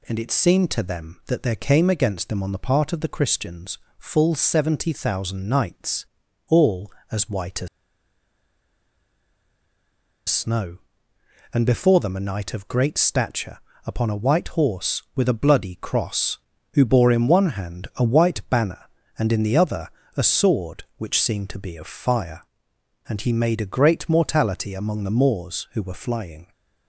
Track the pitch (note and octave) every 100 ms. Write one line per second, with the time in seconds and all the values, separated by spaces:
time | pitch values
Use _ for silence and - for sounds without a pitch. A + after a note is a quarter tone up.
0 | - A2+ A#2 - F3 F#3 F3+ - F#2+ F2
1 | D#2+ - - B2 B2 A2+ - D3 F3+ F3
2 | A#2 F#2+ - G#2 F#2+ F#2+ - C#3 D3+ D#3
3 | D3+ - A#2+ - - E2+ F#2+ - _ _
4 | - D#3 D#3+ D#3+ - D#3+ D3 D3+ E3 C3+
5 | B2 F#2+ F#2 F#2+ F#2+ C#3 F#2+ - - -
6 | - _ _ _ _ E3+ C#3 F#2 G2+ -
7 | _ G#2+ - G2 F2+ - F2+ _ _ _
8 | _ _ _ _ _ _ _ _ _ _
9 | _ _ _ _ _ _ _ _ _ _
10 | _ _ - - A2+ A2+ F2+ F#2 _ _
11 | _ _ _ _ - A#2+ A#2 A#2 F#3 F#3
12 | A2 G2 G2 G2 G2+ G#2 - B2 C#3+ -
13 | - C3 A2+ - - - _ _ - -
14 | A2+ G#2 A#2 D#3+ G3 - C#3+ F#2 - -
15 | _ - A#2+ A#2 C#3+ C#3 F#2+ F2+ - A#2+
16 | E2+ - - - _ _ _ - A#2+ B2+
17 | B2 A#2+ A#2+ F3+ F#3+ G2+ E2+ F2 G2 -
18 | A#2 C3+ F3+ - - B2 G#2 - - _
19 | _ - A2+ A2 A2 C3 E3+ F#2 D#2 _
20 | _ - B2+ - G3 A#2+ E2 D#2+ - _
21 | A2 - - G#2 G2 G2+ F#2+ E2 D#2+ -
22 | - B2 E2+ D#2+ _ _ _ _ _ _
23 | - A2 B2 A2+ A#2 A2 G2+ - D3 E3+
24 | - D#3+ D#3+ D#3 A2+ F2+ G2+ F#2+ G#2 G#2+
25 | G2 A2 C#3 G2 F2 - - A#2 F#2 F2
26 | - A#2 F2+ D#2 E2 _ _ _